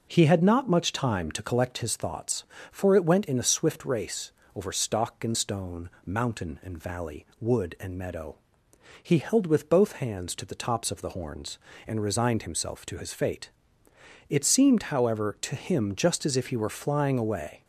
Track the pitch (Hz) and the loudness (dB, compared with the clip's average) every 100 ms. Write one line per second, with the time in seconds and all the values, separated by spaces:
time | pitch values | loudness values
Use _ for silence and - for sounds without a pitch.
0 | _ - 151 170 190 240 262 196 - - | _ 4 6 6 6 4 4 0 0 -2
1 | 131 98 80 - - 120 127 - 113 - | 0 0 -2 -8 -2 0 0 -2 -6 -4
2 | 95 78 - - - - - - 196 196 | -6 -6 -8 -10 -10 -20 -18 0 4 6
3 | 170 190 208 127 - - 160 - 135 117 | 6 4 4 0 0 2 0 -2 -4 -2
4 | 90 - - _ _ - 92 - - 107 | -4 -10 -12 _ _ -10 -6 -4 0 0
5 | 117 _ 113 113 - 101 90 85 87 _ | 0 _ -4 -2 -2 -4 -6 -10 -12 _
6 | - 101 120 110 85 - 95 85 95 87 | -4 -2 0 -2 -10 -10 -12 -10 -8 -8
7 | 82 73 _ _ 110 123 87 - 95 90 | -8 -10 _ _ 0 0 -2 -8 -10 -8
8 | 92 82 76 - _ _ _ _ - - | -8 -8 -10 -14 _ _ _ _ -20 -20
9 | - 170 - 226 180 151 - 170 208 - | 2 2 4 0 2 0 4 4 4 0
10 | 127 98 90 - 95 - - 117 - 95 | -6 -6 -8 -8 -10 -6 -2 -2 -4 -6
11 | 80 95 78 76 69 - - - - 110 | -8 -8 -8 -10 -12 -14 -20 -18 -6 -4
12 | 104 120 120 113 - 80 - - - 87 | 0 0 2 0 -2 -6 -6 -8 -12 -12
13 | 95 - 131 78 - _ _ _ _ _ | -12 -4 -4 -4 -14 _ _ _ _ _
14 | - - _ 147 - - 277 226 - 143 | -20 -20 _ 0 2 6 8 6 4 2
15 | 120 110 104 - - 139 - 170 101 98 | 2 2 -2 -4 -8 -8 -2 0 0 2
16 | 175 - 160 131 - 120 107 - - 147 | 0 2 -2 -2 -2 -4 -4 -4 -2 0
17 | 143 131 110 98 76 - | 2 0 0 -4 -6 -12